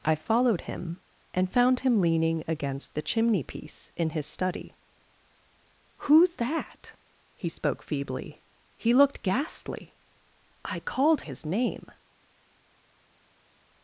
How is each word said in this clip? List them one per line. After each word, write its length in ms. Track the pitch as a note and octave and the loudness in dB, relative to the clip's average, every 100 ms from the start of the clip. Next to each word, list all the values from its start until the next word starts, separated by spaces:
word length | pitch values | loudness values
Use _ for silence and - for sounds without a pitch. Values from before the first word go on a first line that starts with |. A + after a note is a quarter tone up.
I 120 | - | 0
followed 460 | D#3 - A3+ B3+ F#3 | -2 2 2 4 0
him, 380 | - - - E3+ _ _ _ | -4 -6 -6 -8 _ _ _
and 200 | - F#3 | -2 2
found 280 | B3 B3 B3+ | 4 2 2
him 200 | C4 A3+ | 2 2
leaning 420 | E3+ E3 D#3+ E3 - | 4 4 2 0 -2
against 480 | D#3 C#3 C3+ - | -4 -2 -4 -6
the 80 | - | -6
chimney 400 | - A3+ A#3 G3+ | -2 0 2 2
piece 480 | - - - - - | -2 -10 -12 -16 -14
in 160 | - E3 | -4 -2
his 140 | D3+ | -2
study. 500 | - - F#3 - - _ _ _ _ _ _ _ _ _ _ _ _ _ - | -6 -4 -4 -4 -10 _ _ _ _ _ _ _ _ _ _ _ _ _ 4
"Who's 240 | D4+ F#4 | 6 6
that?" 640 | - A#3+ D#4 - - - - _ _ _ | 0 -4 -2 -6 -16 -20 -20 _ _ _
He 140 | _ E3 | _ -6
spoke 340 | - D3+ B2+ | -2 -2 -2
feebly; 580 | - C#3 C#3 C3 - - _ _ _ _ | -6 -6 -4 -6 -8 -16 _ _ _ _
he 180 | A3+ | 2
looked 260 | B3 C#4 - | 6 4 4
ghastly! 720 | F#3+ A3+ D#4 - - B2+ - _ _ _ _ _ _ _ | -4 -2 -4 -8 -8 -8 -10 _ _ _ _ _ _ _
I 140 | - F3+ | -8 -6
called 420 | - - D4 D#4 | -6 0 2 2
his 240 | - B2+ | -2 -8
name. 480 | D3 G3 B3 - - - _ _ _ _ _ _ _ _ _ _ _ _ _ _ _ _ _ _ | -4 -2 -2 -4 -12 -20 _ _ _ _ _ _ _ _ _ _ _ _ _ _ _ _ _ _